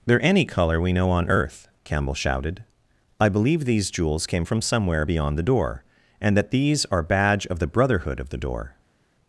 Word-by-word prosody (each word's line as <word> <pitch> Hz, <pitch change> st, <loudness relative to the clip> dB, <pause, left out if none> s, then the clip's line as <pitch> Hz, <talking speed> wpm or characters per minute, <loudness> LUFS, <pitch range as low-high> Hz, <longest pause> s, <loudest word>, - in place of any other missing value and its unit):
"They're 120 Hz, 0 st, +4 dB
any 190 Hz, -3 st, +5 dB
color 80 Hz, -2 st, 0 dB
we 90 Hz, +1 st, +1 dB
know 90 Hz, +1 st, +2 dB
on 85 Hz, -1 st, 0 dB
earth," -, -, 0 dB, 0.2 s
Campbell 70 Hz, -2 st, -3 dB
shouted. 80 Hz, +13 st, -3 dB, 0.6 s
"I 105 Hz, 0 st, +5 dB
believe 130 Hz, -, +1 dB
these 105 Hz, -5 st, 0 dB
jewels 80 Hz, -3 st, -1 dB
came 85 Hz, -3 st, -2 dB
from 110 Hz, +6 st, -2 dB
somewhere 85 Hz, -11 st, 0 dB
beyond 75 Hz, -3 st, -2 dB
the 85 Hz, -, -2 dB
Door, 125 Hz, 0 st, 0 dB, 0.4 s
and 105 Hz, -1 st, +2 dB
that 105 Hz, -, +2 dB
these 140 Hz, +2 st, +2 dB
are 95 Hz, -3 st, 0 dB
badge 100 Hz, +3 st, +2 dB
of 90 Hz, -2 st, -6 dB
the 90 Hz, -, -1 dB
Brotherhood 125 Hz, -7 st, 0 dB
of -, -, -10 dB
the -, -, -8 dB
Door." 65 Hz, 0 st, -8 dB
95 Hz, 195 wpm, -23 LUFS, 80-115 Hz, 0.6 s, any